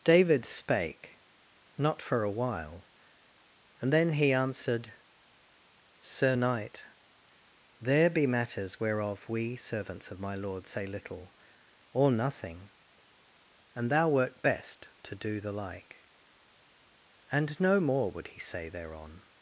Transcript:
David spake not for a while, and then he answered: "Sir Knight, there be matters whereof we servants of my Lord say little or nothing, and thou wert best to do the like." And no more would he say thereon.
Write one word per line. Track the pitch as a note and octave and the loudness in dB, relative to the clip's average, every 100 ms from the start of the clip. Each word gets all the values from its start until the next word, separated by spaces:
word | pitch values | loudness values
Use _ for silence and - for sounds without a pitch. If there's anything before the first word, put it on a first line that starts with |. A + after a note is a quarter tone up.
David | - E3+ F3+ C#3+ | 8 8 8 4
spake | - - - A2+ E2 - - - _ _ _ _ _ - | 2 -12 0 0 0 -6 -20 -20 _ _ _ _ _ -2
not | D3 - | -2 -2
for | - B2 | -2 0
a | G#2 | 0
while, | G2+ B2 F#2+ D#2 E2+ - _ - _ _ _ _ _ _ _ | -2 -2 -4 -6 -12 -18 _ -20 _ _ _ _ _ _ _
and | B2 | 2
then | D3+ E3+ | 2 2
he | D3 C#3+ | 4 4
answered: | C3 C3 C3 - A#2+ A#2 - _ _ _ _ _ _ _ _ _ _ | 4 2 -2 -2 -2 -4 -20 _ _ _ _ _ _ _ _ _ _
"Sir | - - C3 | -10 0 2
Knight, | B2+ B2 A#2+ G#2+ - - - _ _ _ _ _ _ _ _ | 4 0 0 -6 -14 -20 -20 _ _ _ _ _ _ _ _
there | A#2 C#3+ E3+ | 2 4 4
be | E3 C#3 | 4 2
matters | B2 A#2+ - F#2+ - | 2 0 -4 -8 -4
whereof | A2 G#2+ G#2 G2+ - | -2 0 -2 -6 -4
we | A2+ A#2 | -4 -4
servants | B2 - A2+ F#2+ F#2 - | -6 -6 -6 -6 -10 -12
of | F#2 | -8
my | G2 | -6
Lord | G2 G2 F#2+ F2 | -6 -6 -6 -8
say | A#2 | -8
little | G2 G2 - F2+ F2+ _ - - - _ _ | -6 -8 -10 -14 -14 _ -20 -20 -20 _ _
or | B2+ C#3 | 2 4
nothing, | A2+ C3 - F#2+ E2+ F#2+ _ _ _ _ _ _ _ _ _ _ | 4 0 -4 -12 -14 -20 _ _ _ _ _ _ _ _ _ _
and | B2 A#2+ | -4 2
thou | D3 E3 | 4 4
wert | C#3 B2+ - | 4 2 0
best | D3 F#2+ - - - - | 0 0 -6 -18 -20 -20
to | - | -14
do | G2 A2 G#2+ | -8 -4 -4
the | G2+ | -4
like." | G2+ F#2+ F2+ - - _ _ _ _ _ _ _ _ _ _ _ _ - | -6 -6 -10 -16 -20 _ _ _ _ _ _ _ _ _ _ _ _ -2
And | C#3 D3+ D3+ | 0 0 0
no | F#3 G3+ | 2 4
more | D3+ C3+ G#2 | 2 2 0
would | E2+ - | -4 -12
he | - | -14
say | - F#2 E2 | -10 -8 -8
thereon. | F2 E2 D#2 D#2 D#2+ - _ | -10 -10 -12 -14 -18 -20 _